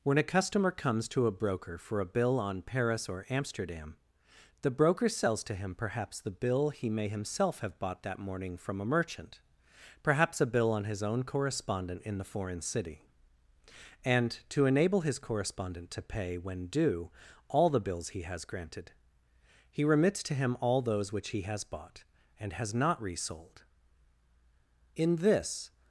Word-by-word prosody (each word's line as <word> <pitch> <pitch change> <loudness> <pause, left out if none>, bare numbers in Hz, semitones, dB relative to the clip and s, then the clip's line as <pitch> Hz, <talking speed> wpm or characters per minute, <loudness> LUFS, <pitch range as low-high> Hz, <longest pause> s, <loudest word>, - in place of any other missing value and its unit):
When 140 +1 +4
a 155 - +7
customer 190 +3 +3
comes 115 -10 0
to 125 -2 +3
a - - +3
broker 95 -3 -3
for 105 +5 -4
a 95 - -1
bill 120 +7 +3
on 100 -4 -3
Paris 115 +2 0
or 95 0 -8
Amsterdam, 95 - -4 0.7
the 140 - +3
broker 165 - +5
sells 205 - +1
to 115 - -6
him 95 -2 -7
perhaps - - -5
the - - -6
bill 125 +10 +1
he 135 -5 -4
may 110 -1 -1
himself 110 - -1
have 110 -4 -6
bought 90 -1 -5
that 95 -2 -6
morning 95 -2 -7
from 100 +2 -6
a - - -5
merchant, 165 +7 -1 0.6
perhaps 160 +2 +4
a - - +6
bill 115 -1 +3
on 105 -2 -1
his 105 -1 -4
own 115 +5 0
correspondent 125 -11 -2
in 105 -2 -6
the 95 - -5
foreign 95 -3 -6
city; - - -4 1.0
and, 120 -3 +3
to 145 -2 +4
enable 165 +10 +5
his 145 -6 -1
correspondent 95 -5 -5
to - - -6
pay, 90 -1 -5
when 90 0 -7
due, 90 - +1 0.4
all 175 - +6
the 130 -7 +3
bills 85 -4 -5
he 95 -4 -8
has 85 -1 -7
granted, 85 -6 -11 0.8
he 145 - -1
remits 155 +7 +5
to 160 - -2
him 130 -3 +1
all 125 +2 +3
those 105 -4 -1
which 100 -2 -4
he 110 -4 -3
has 105 +1 -4
bought 105 - -13 0.3
and 105 -2 -7
has 115 -3 -4
not 150 +9 +3
resold. 85 -4 -7 1.3
In 165 +2 +3
this 190 - +3
110 Hz, 170 wpm, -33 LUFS, 95-140 Hz, 1.3 s, a